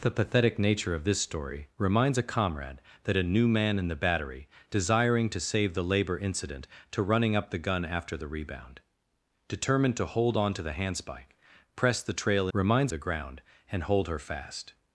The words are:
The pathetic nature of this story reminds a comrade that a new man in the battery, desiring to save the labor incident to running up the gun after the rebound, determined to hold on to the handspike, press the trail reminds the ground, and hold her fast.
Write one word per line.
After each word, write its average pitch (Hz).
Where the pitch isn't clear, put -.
The 123
pathetic 117
nature 101
of 76
this 98
story 71
reminds 113
a 123
comrade 73
that 101
a 95
new 98
man 107
in 90
the 82
battery, 73
desiring 113
to 98
save 101
the 92
labor 95
incident 73
to -
running 110
up 104
the 95
gun 90
after 82
the 76
rebound, 71
determined 131
to 95
hold 117
on 104
to 92
the 78
handspike, 87
press 123
the -
trail 98
reminds 113
the 82
ground, 71
and 90
hold 98
her 80
fast. -